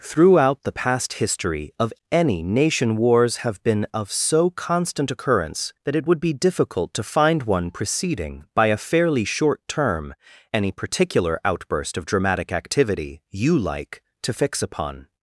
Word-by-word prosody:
Throughout 160 -5 +6
the - - -3
past 125 -1 -1
history 75 -3 -3
of 115 0 -1 0.2
any 150 - +2
nation 120 - +2
wars 120 0 +4
have 115 -6 -5
been 105 -2 +1
of 105 -3 -5
so 160 - +3
constant 170 -5 -2
occurrence 135 - -1
that 140 0 -2
it 160 +1 -1
would 175 -4 +3
be 170 -2 +1
difficult 185 +6 -1
to 115 - -3
find 155 +5 +3
one 90 -5 -1
preceding, 95 - -4
by 110 -1 +5
a 105 0 +2
fairly 165 -9 +1
short 150 +9 +1
term, 75 -4 -2 0.4
any 100 -3 0
particular 90 - 0
outburst - - -3
of - - -6
dramatic 95 -2 0
activity 90 - -1
you 140 - +2
like 70 - -6 0.2
to - - -2
fix - - -1
upon. 70 -2 -7
120 Hz, 155 wpm, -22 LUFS, 95-155 Hz, 0.4 s, Throughout